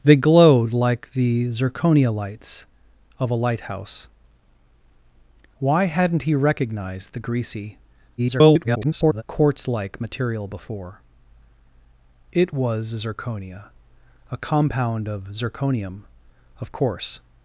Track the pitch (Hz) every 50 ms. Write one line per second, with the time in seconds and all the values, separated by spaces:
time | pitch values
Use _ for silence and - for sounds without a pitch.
0 | - 143 151 135 131 151 160 170 170 160 139 120 113 113 117 120 120 123 123 120
1 | - _ - 131 123 120 120 120 120 120 117 113 131 127 - - - 170 156 147
2 | 131 120 107 104 101 98 107 - - - - - - _ _ _ _ _ _ _
3 | _ _ _ - 131 117 123 117 120 120 117 107 - - 98 95 98 - - -
4 | - _ _ _ _ _ _ _ _ _ _ _ _ _ _ _ _ _ _ _
5 | _ _ _ _ _ _ _ _ _ _ _ _ 135 135 147 170 196 180 151 180
6 | 180 175 170 156 - 151 151 139 139 147 151 - 139 113 110 104 95 92 92 95
7 | - - - 123 107 120 117 123 117 - - 110 101 107 - _ _ _ _ _
8 | _ _ _ - 123 123 117 127 151 156 151 165 - 113 120 117 - 147 156 -
9 | 165 156 107 107 - - - - 151 147 139 - - 131 120 110 98 98 - -
10 | 117 110 - - 131 120 113 107 101 98 104 95 - - 113 101 92 90 90 -
11 | _ _ _ _ _ _ - - - _ _ _ _ _ _ - _ _ _ _
12 | _ _ _ _ _ - - 175 180 175 - 139 127 120 113 110 113 110 117 110
13 | 104 113 104 - - 123 113 101 95 92 92 98 101 - _ - _ _ - _
14 | _ - _ _ _ - 127 - - - 156 151 151 143 - 131 123 117 113 110
15 | 107 107 104 101 95 98 101 107 120 110 - - 139 139 135 113 98 92 92 104
16 | - - - - _ - _ _ _ _ - - 113 - - - 147 120 92 -
17 | - - - - _ _ _ _